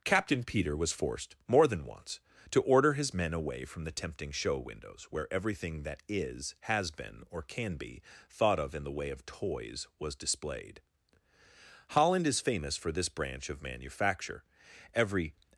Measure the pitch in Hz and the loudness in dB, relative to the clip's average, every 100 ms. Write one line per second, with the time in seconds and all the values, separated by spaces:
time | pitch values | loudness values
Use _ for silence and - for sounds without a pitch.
0 | - 185 - 131 120 110 80 73 85 - | 6 4 4 0 2 0 2 0 -2 0
1 | 71 57 - - - 127 156 90 62 55 | -2 -2 -10 -14 6 8 8 4 -6 -12
2 | - - _ - - - - 131 147 143 | -12 -14 _ -20 2 2 8 8 8 2
3 | 143 92 82 82 73 62 64 - 78 - | -2 0 -2 -2 -4 -6 -10 -8 -8 -6
4 | 87 76 73 69 92 69 60 53 50 50 | -8 -8 -8 -2 0 -2 -4 -12 -16 -18
5 | - 78 - 95 107 98 85 78 73 71 | -8 -6 -2 -2 -2 -4 -6 -6 -8 -10
6 | - 101 69 62 71 - - 107 90 78 | -4 -2 -2 -6 -10 -10 -2 -2 -2 -8
7 | 53 55 - 85 - - 110 76 58 62 | -14 -14 -12 -10 -8 -6 -6 -6 -8 -12
8 | - - - - 110 87 69 73 71 71 | -20 -20 -20 2 2 4 -2 -6 -6 -4
9 | 71 67 - - 101 67 55 - - _ | -6 -8 -12 -6 -4 -4 -6 -10 -12 _
10 | 76 - - - 76 64 - - _ _ | -8 -6 -4 -4 -4 -8 -12 -20 _ _
11 | _ _ _ _ - - - - - 151 | _ _ _ _ -20 -20 -20 -20 2 6
12 | 160 185 160 127 - 104 71 - 82 85 | 6 6 4 2 0 0 -2 -4 -2 -2
13 | 87 - 69 65 - 69 69 62 65 - | -2 -2 -4 -4 -8 -8 -8 -10 -12 0
14 | 101 92 - - _ _ - - - - | 0 0 -8 -12 _ _ -20 -20 -4 0
15 | 107 98 80 - _ | 2 2 -2 -8 _